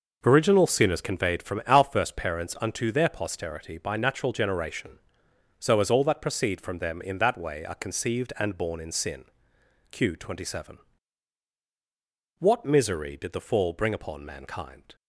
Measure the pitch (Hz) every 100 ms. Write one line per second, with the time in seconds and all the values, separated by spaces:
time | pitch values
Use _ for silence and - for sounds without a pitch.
0 | _ _ 120 143 160 196 170 - 104 82
1 | - 92 90 85 - 101 117 139 139 107
2 | 87 - 95 85 87 - 92 - 113 117
3 | 160 - 85 - 82 78 - 80 101 107
4 | 123 - 131 110 101 92 80 - - -
5 | _ _ _ _ _ _ - 110 98 120
6 | 143 147 151 - 117 90 - 90 85 85
7 | 90 92 113 107 82 76 87 85 98 -
8 | 120 120 123 - 107 90 85 82 82 -
9 | - 69 - _ _ _ _ _ _ -
10 | 113 80 - 85 82 85 - 76 _ _
11 | _ _ _ _ _ _ _ _ _ _
12 | _ _ _ _ 180 233 135 147 107 85
13 | 73 73 - 90 - 110 90 85 110 101
14 | - 73 71 69 69 - 71 65 - -